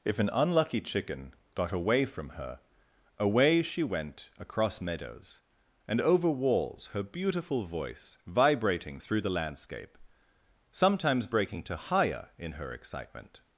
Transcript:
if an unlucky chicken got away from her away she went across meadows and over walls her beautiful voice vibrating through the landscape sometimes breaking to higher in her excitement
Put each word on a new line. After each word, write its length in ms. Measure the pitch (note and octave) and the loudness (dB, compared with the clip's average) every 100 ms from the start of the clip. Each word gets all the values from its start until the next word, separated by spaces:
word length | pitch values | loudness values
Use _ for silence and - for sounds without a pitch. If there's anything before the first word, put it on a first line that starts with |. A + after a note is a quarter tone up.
if 140 | - G#2+ | 0 2
an 140 | G#2 | 2
unlucky 480 | A#2 D#3+ E3 D#3 A#2 | 2 4 4 2 -2
chicken 540 | - G2+ F2 C#2 C2+ - _ | -2 -4 -4 -8 -10 -16 _
got 180 | - F2 | -4 -2
away 340 | F#2 F2+ B2+ | 0 2 4
from 240 | C3+ - C#2+ | 2 -4 -10
her 300 | - B1+ B1 _ _ _ _ _ - | -8 -8 -10 _ _ _ _ _ 0
away 420 | G#2 A2 C#3+ E3 | 4 6 6 4
she 220 | D#3+ - | 2 -4
went 480 | C#3+ F2 D2+ - - - | -2 -2 -4 -10 -18 -14
across 420 | E2 - A2 - | -6 0 0 0
meadows 600 | E2+ D#2+ C2+ A#1 - - _ _ _ _ - | -4 -4 -8 -10 -10 -10 _ _ _ _ -4
and 140 | A#2 | 2
over 280 | D3 F3+ E3 | 4 4 4
walls 580 | C3 C3 G#2+ C2+ - - | 2 2 2 0 -6 -6
her 100 | G2+ | -6
beautiful 640 | G2 F3 F#3+ F3 - C3 | -4 -2 -2 -2 -2 -2
voice 520 | F#2 E2 C2 A1+ - - | -2 -4 -6 -8 -12 -12
vibrating 760 | - F#2 C#3+ C#3+ G#2+ F2 - C#2 | -2 4 4 4 2 0 -4 -12
through 240 | - G#2+ | -2 -2
the 80 | G2 | 0
landscape 680 | F2 D#2+ C#2+ - A#1+ - - - _ _ _ _ _ _ | -2 -4 -8 -10 -12 -12 -20 -20 _ _ _ _ _ _
sometimes 560 | - F#3+ G3+ D#3 B2+ G#2 | 2 4 4 2 0 2
breaking 360 | A2+ G2+ F2 | 0 0 -4
to 120 | - | -6
higher 540 | F2 - F#3+ B2+ B1+ G1+ - | -8 0 0 2 -2 -10 -10
in 160 | E2+ | -10
her 180 | D2+ C#2 | -8 -8
excitement 720 | B1 - C#2 A1+ A#1 - - _ | -8 -8 -10 -10 -16 -18 -20 _